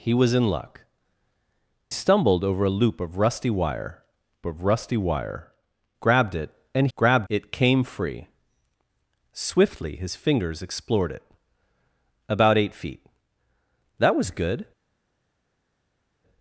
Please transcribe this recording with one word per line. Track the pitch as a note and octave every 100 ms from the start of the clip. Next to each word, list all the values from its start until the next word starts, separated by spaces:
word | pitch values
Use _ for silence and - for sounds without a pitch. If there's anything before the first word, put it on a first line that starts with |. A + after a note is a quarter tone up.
He | -
was | A#2+ B2
in | B2 A#2
luck. | D2+ - - _ _ _ _ _ _ _ _ _ _ _
Stumbled | - - G3+ B2+ F2+
over | F#2+ F#2+
a | G2 G2
loop | A#2 -
of | F2 F2+
rusty | G#2+ - B2+
wire | G2+ D#2+ A#1 G#1 - _ _ _ _
of | F2 D#2+
rusty | F#2 A2+ - A#2
wire, | F2+ D2 G#1+ G1+ - _ _ _ _ _
grabbed | A2+ B2 G#2+
it, | F2 D2 _ _
and | C3 C#3 -
grabbed. | A#2 B2+ G2+
It | G#2 -
came | - B2+ C3
free. | B2 - E2+ A#1 - _ _ _ _ _ _ _ _ _ _
Swiftly | - - F#3 G3+ - D#2 D2
his | F#2
fingers | - - C#3 E2+ D#2+
explored | F2+ - - A2 -
it. | C2 _ _ _ _ _ _ _ _ _ _ -
About | G#2 A2 G#2+
eight | G#2
feet. | - D#2+ - _ _ _ _ _ _ _ _ _ _
That | B2+
was | D4+ F#2+
good. | - E2+ B2 A3 _ _ _ _ _ _ _ _ _ _ _ _ _ _ _ _ _